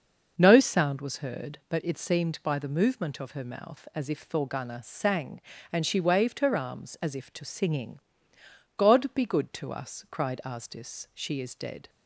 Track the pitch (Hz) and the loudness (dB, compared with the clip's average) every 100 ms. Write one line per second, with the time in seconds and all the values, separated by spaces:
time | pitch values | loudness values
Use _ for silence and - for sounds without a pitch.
0 | _ _ _ - 185 247 - 180 147 135 | _ _ _ 6 10 10 8 2 0 -2
1 | 139 - 139 120 143 147 _ 165 165 160 | -6 -6 -8 -8 -10 -12 _ -4 -2 -6
2 | - 175 165 156 - 143 139 147 226 254 | 0 0 0 -2 -2 -2 -2 2 2 2
3 | 160 - 135 147 120 123 - 160 - 160 | -6 -6 -10 -8 -10 -10 -12 -14 -10 -6
4 | 135 151 - 160 139 139 123 120 - - | -4 -6 -4 -4 -2 -4 -6 -10 -14 -2
5 | 202 185 135 - - - - 170 156 196 | 0 0 -4 -14 -18 -20 -6 -2 0 0
6 | 170 185 240 - 277 208 127 127 - - | 4 4 2 0 0 0 -4 -8 -14 -6
7 | 165 135 - - - - 180 151 110 - | -6 -6 -12 -16 -14 -4 -2 -2 -4 -14
8 | _ _ _ _ - - _ - 202 254 | _ _ _ _ -20 -20 _ 4 6 6
9 | 269 - 240 165 135 - 135 - 135 - | 4 -2 0 0 0 -10 -10 -10 -10 -16
10 | - - 135 127 131 120 - - 117 - | -12 -4 -4 -4 -8 -10 -10 -14 -14 -16
11 | - - - 139 127 - 127 - - _ | -18 -12 -6 -6 -6 -10 -10 -12 -18 _